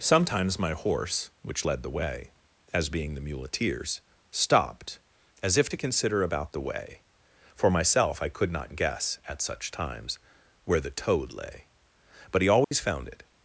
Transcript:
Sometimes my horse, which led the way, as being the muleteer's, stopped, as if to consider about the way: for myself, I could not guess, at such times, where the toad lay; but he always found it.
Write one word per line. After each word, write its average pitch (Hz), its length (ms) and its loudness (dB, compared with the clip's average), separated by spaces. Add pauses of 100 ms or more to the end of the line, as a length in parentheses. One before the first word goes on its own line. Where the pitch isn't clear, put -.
Sometimes 101 560 4
my 87 160 0
horse, - 560 -2 (140)
which - 240 -4
led 67 180 0
the 64 60 -6
way, 69 420 -4 (420)
as 82 140 0
being 76 280 -4
the 69 60 -8
muleteer's, 71 800 -4 (320)
stopped, - 680 2 (440)
as 95 140 2
if 143 120 4
to - 100 -6
consider 110 440 0
about 80 300 -2
the 73 80 -4
way: 52 400 -8 (540)
for - 160 4
myself, 85 520 4
I 78 60 -2
could 87 240 0
not 73 240 -8
guess, - 500 -2
at 71 140 -10
such - 320 -6
times, 58 460 -6 (480)
where 85 160 4
the 69 80 -6
toad 69 420 0
lay; - 360 -12 (600)
but 92 120 2
he 92 60 6
always 120 300 6
found 69 300 -2
it. - 160 -16 (220)